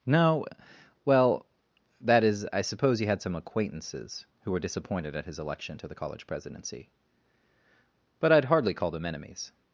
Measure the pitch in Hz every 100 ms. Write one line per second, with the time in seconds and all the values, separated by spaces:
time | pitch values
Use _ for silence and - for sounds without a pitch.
0 | - 156 165 160 - - - - _ _
1 | - 135 127 - - _ _ _ _ _
2 | 120 117 110 101 104 98 98 104 135 113
3 | 107 101 95 85 - 113 104 80 - 69
4 | 57 - - _ - 92 90 - - 95
5 | 76 73 73 78 76 71 - 76 78 -
6 | 76 73 - 76 73 71 - 60 - _
7 | _ _ _ _ _ _ _ _ _ _
8 | _ _ 160 156 131 160 107 82 87 80
9 | 85 73 71 - - _ _